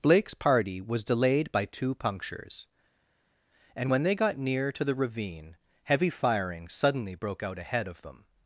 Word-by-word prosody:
Blake's 170 Hz, +8 st, +6 dB
party 105 Hz, -9 st, +2 dB
was 115 Hz, +3 st, -2 dB
delayed 130 Hz, +6 st, +3 dB
by 100 Hz, 0 st, +1 dB
two 130 Hz, +5 st, -3 dB
punctures, 110 Hz, -7 st, -5 dB, 1.1 s
and 125 Hz, +1 st, -1 dB
when 130 Hz, +3 st, +3 dB
they 190 Hz, +3 st, +4 dB
got 210 Hz, -6 st, +1 dB
near 135 Hz, +1 st, 0 dB
to 150 Hz, -, -3 dB
the 140 Hz, -1 st, +1 dB
ravine 100 Hz, -11 st, -5 dB, 0.3 s
heavy 150 Hz, +5 st, +3 dB
firing 95 Hz, -, -1 dB
suddenly 125 Hz, -5 st, +1 dB
broke 100 Hz, -1 st, -6 dB
out 95 Hz, -3 st, -5 dB
ahead 110 Hz, +4 st, -3 dB
of 85 Hz, -3 st, -14 dB
them. -, -, -18 dB
120 Hz, 165 wpm, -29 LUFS, 95-140 Hz, 1.1 s, Blake's